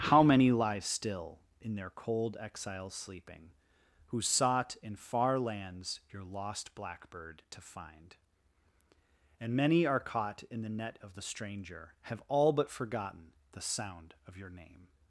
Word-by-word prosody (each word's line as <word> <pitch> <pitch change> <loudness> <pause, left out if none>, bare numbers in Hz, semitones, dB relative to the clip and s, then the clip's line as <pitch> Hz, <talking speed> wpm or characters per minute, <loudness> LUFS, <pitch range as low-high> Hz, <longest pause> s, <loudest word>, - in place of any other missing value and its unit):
How 150 +1 +10
many 130 -4 +9
lie 110 -4 +2
still, 85 -4 -4 0.2
in 110 -1 -6
their 95 -3 -8
cold 115 +2 -3
exile 95 -3 -8
sleeping, 90 -3 -12 0.6
Who 120 - -3
sought 125 +1 +4
in 105 -2 -10
far 125 +5 +1
lands 95 -7 -5
your 100 +4 -13
lost 100 +1 -8
blackbird 80 -1 -12
to - - -13
find? 80 +2 -17 1.2
"And 115 +1 -3
many 160 +5 +6
are 135 -4 +3
caught 105 -4 -4
in 115 -2 -7
the 110 0 -6
net 115 +1 -7
of 100 -2 -17
the 100 - -14
stranger, 90 -6 -9 0.2
Have 115 -3 -8
all 145 +2 +6
but 150 -1 +1
forgotten 100 -10 -7 0.2
the - - -15
sound 85 -5 -5
of 95 0 -19
your 95 -1 -13
name. 90 0 -20
105 Hz, 150 wpm, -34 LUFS, 90-120 Hz, 1.2 s, How